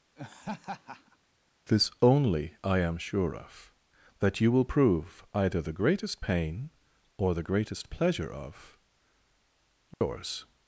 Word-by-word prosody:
This 110 -1 +4
only 120 - +4
I 95 -1 +2
am 85 -1 0
sure 90 0 -2
of, - - -18 0.5
that 100 +1 +1
you 115 +1 +5
will 130 0 +5
prove 125 - +1
either 95 -3 +1
the 80 0 -6
greatest 190 - 0
pain 90 - -3 0.5
or 95 -2 +1
the 85 +1 -6
greatest 105 +3 -2
pleasure 170 +1 -1
of, - - -14 1.1
Yours. - - -4
100 Hz, 110 wpm, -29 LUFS, 85-125 Hz, 1.1 s, you